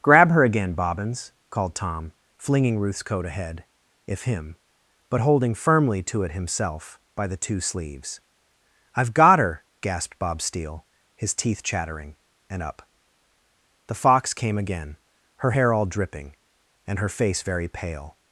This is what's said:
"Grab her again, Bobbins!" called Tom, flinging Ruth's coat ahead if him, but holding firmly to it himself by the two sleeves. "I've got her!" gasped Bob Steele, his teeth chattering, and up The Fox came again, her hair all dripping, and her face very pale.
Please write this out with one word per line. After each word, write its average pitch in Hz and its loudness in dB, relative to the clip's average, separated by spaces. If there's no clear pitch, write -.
"Grab 165 8
her 165 6
again, 104 2
Bobbins!" 90 -4
called 92 -4
Tom, 82 -6
flinging 131 2
Ruth's 101 -2
coat 92 -4
ahead 82 -8
if 98 -6
him, 80 -6
but 127 0
holding 127 2
firmly 139 2
to 104 -2
it 80 -4
himself 85 -6
by 101 -4
the 92 -4
two 95 -6
sleeves. 76 -8
"I've 120 0
got 165 8
her!" 87 -2
gasped 90 -6
Bob 82 -4
Steele, 78 -8
his - -6
teeth - -2
chattering, 78 -6
and 95 -6
up - -10
The 117 -6
Fox 131 4
came 107 -2
again, 87 -4
her 127 2
hair 120 4
all 107 2
dripping, 82 -6
and 98 -4
her 101 -2
face 104 -2
very 87 -4
pale. 78 -10